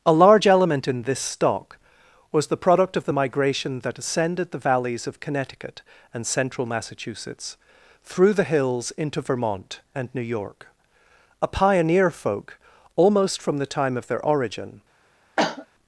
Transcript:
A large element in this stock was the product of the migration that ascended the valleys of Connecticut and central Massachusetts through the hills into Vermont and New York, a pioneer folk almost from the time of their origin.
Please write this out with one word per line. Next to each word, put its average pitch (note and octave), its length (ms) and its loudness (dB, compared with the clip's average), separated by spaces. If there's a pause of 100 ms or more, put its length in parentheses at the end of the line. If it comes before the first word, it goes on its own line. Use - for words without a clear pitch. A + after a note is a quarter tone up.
A E3 100 6
large F#3+ 340 8
element F#3 400 4
in B2+ 160 -4
this B2+ 160 -2
stock - 580 -2 (540)
was D3+ 160 0
the D#3+ 100 -4
product F#3 400 2
of D#3+ 80 -4
the D#3+ 80 -2
migration C#3 680 -2
that B2 180 -8
ascended F3 520 -4
the D3 60 -10
valleys B2+ 500 0
of - 120 -12
Connecticut - 640 -8 (320)
and A#2 120 -10
central C3 400 -2
Massachusetts - 920 -10 (480)
through F#3+ 260 4
the F#3 140 0
hills C3 500 0
into D#3 240 -4
Vermont A#2+ 600 -4 (120)
and B2+ 200 -6
New B2+ 80 -6
York, A#2 460 -8 (760)
a D#3+ 60 0
pioneer F#3 600 2
folk - 480 -6 (380)
almost G3 460 2
from D3+ 160 -2
the C#3 80 -2
time C3 320 -2
of A#2 100 -8
their - 180 -4
origin. A2 540 -2 (1080)